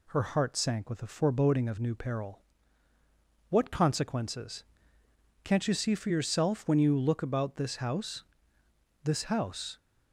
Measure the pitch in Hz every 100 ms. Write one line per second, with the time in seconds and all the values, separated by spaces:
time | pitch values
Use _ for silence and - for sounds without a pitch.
0 | - 151 107 151 127 - - 113 101 117
1 | 117 - 151 127 143 135 120 104 120 110
2 | 127 117 101 - _ _ _ _ _ _
3 | _ _ _ _ _ 196 - - 165 -
4 | 139 127 113 - - - _ _ _ _
5 | _ _ _ _ - 196 220 202 - 208
6 | 208 165 143 - 165 214 - 151 147 143
7 | 131 156 139 135 139 - 135 - 123 156
8 | - - _ _ _ _ _ _ _ _
9 | 147 156 - 220 104 - - - _ _
10 | _